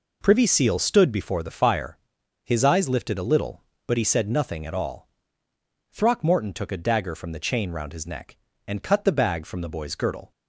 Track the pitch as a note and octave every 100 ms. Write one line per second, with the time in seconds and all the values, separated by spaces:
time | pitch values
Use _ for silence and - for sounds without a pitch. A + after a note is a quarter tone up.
0 | _ _ - G#3 A3+ - B2 F2+ - G#3
1 | E3+ G#2 - F2+ E2 - B2 F2 B1+ -
2 | _ _ _ _ - A#2 C3+ F3+ D3+ B2+
3 | - F#2 F#2+ D3 C2 - _ _ - A#2+
4 | A2+ B2 G#2 C#3 C#3 D#2+ D#2 F#2 D2+ B1+
5 | _ _ _ _ _ _ _ _ _ -
6 | A3 A#3+ D#3 F3 G#2+ - G#2 F#2 E2+ A2+
7 | F#2 D#2+ F2 D#2 - B2 F#2+ E2 D2 E2
8 | E2 D2 - _ _ _ - G#2 - G3+
9 | - C3+ A2 E2+ E2 F#2 E2 D#2+ D2+ -
10 | A#2 A1+ - _